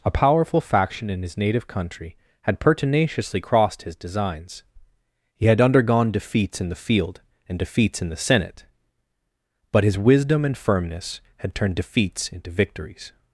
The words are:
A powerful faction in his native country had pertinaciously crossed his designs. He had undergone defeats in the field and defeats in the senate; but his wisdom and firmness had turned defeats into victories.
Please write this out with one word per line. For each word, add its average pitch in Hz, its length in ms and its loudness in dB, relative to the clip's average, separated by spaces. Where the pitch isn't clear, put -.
A 104 80 0
powerful 156 500 2
faction 101 500 0
in 92 100 -4
his 90 160 -8
native 107 300 0
country 87 480 -8
had 101 160 -2
pertinaciously 147 800 0
crossed 110 440 2
his 85 120 -10
designs. 90 680 -6
He 107 120 2
had 110 140 6
undergone 120 520 4
defeats 101 500 -2
in 87 80 -4
the - 140 -8
field 98 360 -2
and 90 120 -6
defeats 98 420 -2
in 90 60 -4
the 80 160 -8
senate; - 400 0
but 104 120 4
his 101 140 2
wisdom 139 480 4
and 139 100 -2
firmness 87 640 -2
had 98 140 -8
turned 95 220 -2
defeats - 540 -2
into 87 200 -14
victories. 85 600 -6